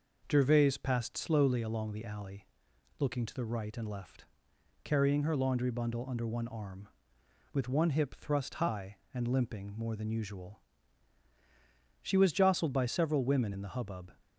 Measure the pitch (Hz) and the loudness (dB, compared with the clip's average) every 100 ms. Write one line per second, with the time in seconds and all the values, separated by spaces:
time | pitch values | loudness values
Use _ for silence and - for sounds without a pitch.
0 | _ _ - 147 131 151 143 - 135 127 | _ _ 2 2 6 6 6 2 -2 -2
1 | 117 - - 156 139 123 113 113 107 104 | -2 -8 0 4 4 2 -2 -2 -4 -6
2 | 110 104 98 98 _ _ _ _ _ _ | -6 -8 -8 -12 _ _ _ _ _ _
3 | 135 127 113 - 113 117 107 117 110 101 | -2 -2 -4 -4 -4 -4 -4 -6 -6 -6
4 | - - - _ _ _ _ _ - 143 | -10 -20 -20 _ _ _ _ _ -2 2
5 | 139 143 147 151 131 127 127 120 117 113 | 4 2 0 0 2 2 0 0 -2 -2
6 | 123 120 117 117 117 113 101 92 104 _ | -4 -4 -2 -2 -4 -6 -8 -10 -14 _
7 | _ _ _ _ _ 143 123 135 165 143 | _ _ _ _ _ -2 0 2 2 2
8 | 143 - - 147 - - 165 107 95 - | 0 -4 -2 -2 -2 -2 -2 -2 -6 -14
9 | _ 127 120 131 120 104 98 104 113 107 | _ -4 0 2 0 -4 -6 -4 -4 -2
10 | 107 113 101 101 90 104 _ _ _ _ | -2 -2 -4 -8 -12 -16 _ _ _ _
11 | _ _ _ _ _ _ _ _ _ _ | _ _ _ _ _ _ _ _ _ _
12 | - 190 190 - 190 180 156 131 127 - | 0 4 4 6 4 4 0 0 0 0
13 | 160 147 127 139 107 98 98 127 107 92 | 2 2 2 2 0 -2 -6 -6 -6 -8
14 | 92 - _ | -12 -18 _